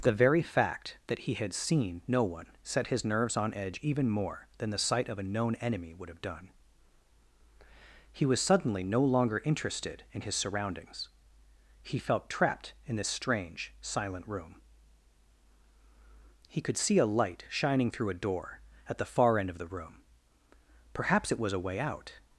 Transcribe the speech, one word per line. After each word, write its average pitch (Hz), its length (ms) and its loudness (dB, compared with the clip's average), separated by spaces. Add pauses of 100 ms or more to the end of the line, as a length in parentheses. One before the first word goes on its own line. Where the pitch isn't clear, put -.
The 123 100 6
very 127 300 6
fact - 640 -2
that - 140 -4
he - 160 -4
had 104 180 -4
seen 98 540 0
no 123 160 4
one 85 220 -4 (180)
set - 220 -2
his 117 180 -2
nerves 110 320 0
on 107 160 0
edge 95 300 -6
even 143 260 2
more 101 480 -2
than 110 140 -4
the 104 80 -4
sight 123 320 0
of 104 80 -6
a 98 120 -6
known 113 260 0
enemy 95 360 -4
would 90 160 -12
have 82 140 -16
done. 90 280 -8 (1600)
He - 140 0
was 131 160 4
suddenly 127 420 4
no 104 220 2
longer 123 400 4
interested - 680 -2
in 104 100 -6
his 104 120 -6
surroundings. - 760 -4 (720)
He - 160 -6
felt - 320 -2
trapped - 420 0 (140)
in 120 100 -4
this 104 120 -2
strange, 95 760 -4
silent 98 440 -4
room. 87 360 -8 (1900)
He - 140 -4
could - 160 -2
see - 180 2
a 143 100 6
light 104 440 0
shining 131 400 2
through 107 200 -2
a 90 100 -6
door 90 400 -4 (300)
at 117 80 -4
the - 120 -4
far 117 300 6
end 95 100 -2
of 90 80 -8
the 87 100 -8
room 85 340 -10 (920)
perhaps - 360 2
it 127 80 2
was 110 140 0
a 98 80 -2
way 92 180 -4
out. - 360 -6 (260)